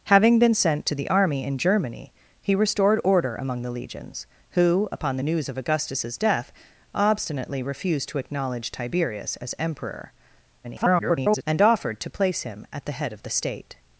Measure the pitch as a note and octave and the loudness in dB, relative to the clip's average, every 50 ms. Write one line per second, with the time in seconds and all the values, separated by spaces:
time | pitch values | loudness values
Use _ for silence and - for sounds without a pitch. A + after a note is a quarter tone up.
0 | _ - G3+ G3 G3+ A#3 A#3+ A3+ A#3+ A#3 A3 - - E3+ D3 D3 - - D3 C3+ | _ 6 6 8 8 8 6 6 6 6 4 4 2 2 2 2 -2 -4 -4 -4
1 | C#3 - E3+ G3 G3 E3+ D3 C3+ B2 C3+ C#3 C3 - F3+ G#3 G#3+ D#3 A#2 A#2 A#2+ | -2 0 2 2 4 2 0 -2 -2 -2 -4 0 2 2 2 2 0 -2 -6 -10
2 | B2 - _ _ _ _ _ _ _ - G3 F#3+ G#3+ G#3 - - G3 G3+ G#3+ G#3 | -14 -16 _ _ _ _ _ _ _ 0 2 2 2 0 2 4 4 4 4 4
3 | - F#3+ G3 F3+ C#3 B2+ A2+ - C3 C3+ B2+ B2 A#2+ B2 A#2+ B2 A#2+ - - - | 2 2 2 2 2 0 -4 -4 -4 -4 -4 -4 -4 -6 -6 -6 -8 -8 -10 -12
4 | - - - - - _ _ _ _ _ - F3+ F3 F3 E3+ F#3+ G#3+ - - - | -12 -10 -12 -14 -14 _ _ _ _ _ 2 2 4 4 4 2 0 -2 -4 -4
5 | E3 D3 D#3+ E3 C#3+ D3+ E3 E3 C#3+ - A#2+ C3 C3 - D#3 D3+ - - C#3 - | -4 -4 -2 -2 -2 0 -2 -2 -2 -4 -6 -6 -2 -2 -2 -2 -2 -6 -6 -6
6 | - A#2+ - - G#3+ A3 F3 A#2+ B2+ - - - - - _ _ _ _ - - | -6 -8 -6 0 0 2 2 0 -4 -8 -18 -20 -20 -20 _ _ _ _ -2 0
7 | G3+ G#3 A3 G#3+ - - D3 C3+ - - - C3+ B2 C3+ C#3 - - F#3 D#3+ C#3+ | 2 2 2 0 -2 -6 -4 -4 -4 -4 -4 -4 -4 -4 -6 -4 -2 0 0 0
8 | - - - D3 B2+ - D3 C#3+ C3+ B2+ B2+ A#2+ A#2 - - - A#2+ A#2+ C#3 F3+ | -2 -4 -4 -4 -4 -4 -4 -4 -2 -2 -4 -4 -6 -8 -8 -6 -6 -2 0 0
9 | E3+ B2 G#2+ G#2 - - - - C3 B2 - - - E3 D3+ - C3 G#2 - - | 0 0 -2 -6 -8 -8 -8 -8 -8 -10 -6 -4 -4 -4 -4 -4 -6 -8 -8 -10
10 | - - _ _ _ _ _ _ _ _ _ _ - A#2+ B2 - - F3+ F#3 F3 | -12 -16 _ _ _ _ _ _ _ _ _ _ -14 -14 -6 0 2 4 4 4
11 | G#2 A#2+ E3 C#3 C3 G#3 G#3+ G#3 - D#3 D#3 D#3 G3+ A3 A#3 - - B2 A2 - | 2 0 0 2 2 2 2 2 0 -2 2 4 6 4 4 2 0 -6 -6 -4
12 | - - - - G3 F#3 F3 - - A#2+ G#2 G#2+ A2 _ - C#3 _ - C3 C3 | -8 -10 -2 -2 -2 0 0 -4 -6 -8 -10 -10 -12 _ -12 -8 _ -8 -6 -4
13 | D#3 B2 A2 G2+ - A2 - - - C#3 A2+ F#2 - _ - _ _ _ _ | -6 -6 -6 -8 -10 -6 -6 -4 -4 -4 -6 -6 -12 _ -20 _ _ _ _